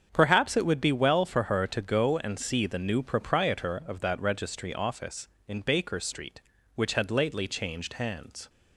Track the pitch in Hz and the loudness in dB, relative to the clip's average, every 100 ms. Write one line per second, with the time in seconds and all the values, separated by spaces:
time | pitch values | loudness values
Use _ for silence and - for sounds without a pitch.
0 | _ - 151 185 269 240 165 147 151 127 | _ 4 6 6 4 0 2 2 2 4
1 | 135 165 185 123 107 98 95 - 98 107 | 4 4 2 0 2 0 0 -2 0 2
2 | 123 156 104 95 - 127 98 90 95 117 | 2 0 -2 -6 -2 0 0 -2 0 -2
3 | 135 117 - 151 185 98 87 90 - 92 | 0 -2 2 2 2 0 -2 -4 -6 -4
4 | 92 90 101 101 98 - 95 - 107 - | -2 0 0 0 -4 -6 -6 -2 -4 -4
5 | 92 - - _ - 104 101 156 180 90 | -10 -10 -14 _ -8 -4 0 0 0 -6
6 | - - 76 - _ _ _ - 110 - | -6 -8 -12 -16 _ _ _ -4 0 0
7 | 95 117 156 101 95 - 95 82 82 - | 0 0 0 -2 -4 -4 -6 -6 -8 -6
8 | 120 87 - - - _ _ | -6 -6 -12 -16 -18 _ _